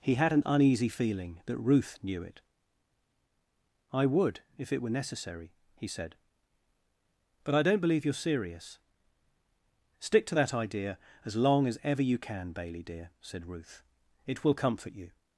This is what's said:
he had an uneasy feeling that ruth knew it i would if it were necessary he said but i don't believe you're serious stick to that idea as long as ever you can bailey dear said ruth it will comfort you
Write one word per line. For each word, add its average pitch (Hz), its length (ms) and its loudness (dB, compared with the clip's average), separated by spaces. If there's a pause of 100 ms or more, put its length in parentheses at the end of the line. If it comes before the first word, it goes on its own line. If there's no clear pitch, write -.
he 131 140 2
had 156 180 2
an 147 140 6
uneasy 135 420 6
feeling 95 560 -4
that 120 120 -4
ruth 120 440 2
knew 92 220 -4
it - 180 -16 (1500)
i 135 140 4
would 143 340 2 (160)
if 135 160 -4
it 131 80 0
were 120 80 -2
necessary 110 640 -6 (240)
he 113 100 -8
said 82 280 -8 (1300)
but 147 100 -2
i 151 80 4
don't 196 180 4
believe 165 240 2
you're 147 120 0
serious 101 640 -4 (1200)
stick 214 260 2
to - 100 -4
that 147 200 2
idea 101 440 -4 (280)
as 104 100 -8
long 139 320 4
as 113 160 -4
ever 143 180 -2
you 127 160 0
can 92 360 -10
bailey 85 280 -8
dear 85 380 -12
said 87 260 -12
ruth 87 380 -14 (420)
it 135 200 -6
will 147 80 6
comfort 117 400 -2
you 90 180 -14 (260)